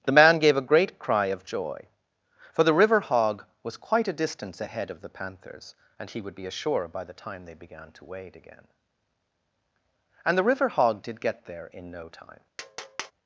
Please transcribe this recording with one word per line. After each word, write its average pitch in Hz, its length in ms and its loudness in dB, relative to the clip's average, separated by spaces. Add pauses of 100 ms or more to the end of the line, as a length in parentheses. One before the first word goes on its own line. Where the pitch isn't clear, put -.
The - 80 -2
man 156 280 8
gave 151 180 6
a 139 40 2
great 156 360 2
cry 104 300 0
of 95 180 -6
joy; 82 420 -8 (640)
for 160 100 2
the 160 100 6
river 214 280 6
hog 110 440 0 (180)
was 120 140 -10
quite 226 300 -2
a 180 60 -4
distance 147 480 -6
ahead 104 300 -8
of 82 100 -14
the 87 80 -14
panthers, - 680 -14 (240)
and 107 100 -12
he 117 120 -10
would 95 140 -12
be 92 120 -12
ashore 101 400 -4
by 90 160 -10
the 87 100 -14
time 92 320 -14
they 85 100 -16
began 80 380 -20
to - 120 -20
wade 90 320 -14
again. - 320 -20 (1600)
And 175 120 2
the 185 60 0
river 262 260 0
hog 113 340 2
did 110 180 -12
get - 260 -6
there 85 200 -12
in 90 240 -16
no 85 160 -14
time. - 340 -20 (840)